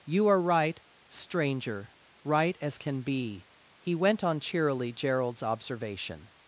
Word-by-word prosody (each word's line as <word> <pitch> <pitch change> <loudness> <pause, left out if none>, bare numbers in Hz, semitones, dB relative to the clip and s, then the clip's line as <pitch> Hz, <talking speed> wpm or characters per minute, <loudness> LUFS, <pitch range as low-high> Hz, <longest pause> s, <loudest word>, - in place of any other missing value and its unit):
You 190 +8 +3
are 195 -2 +7
right, 165 -2 +3 0.3
stranger, 130 - -3 0.3
right 155 +5 +3
as 145 -4 -5
can 135 -3 -4
be,' 125 -8 -4 0.3
he 175 - -2
went 200 +4 +3
on 165 -4 +2
cheerily 145 -6 0
Gerald's 130 -3 -1
observation. 110 - -5
140 Hz, 130 wpm, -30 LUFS, 120-165 Hz, 0.3 s, are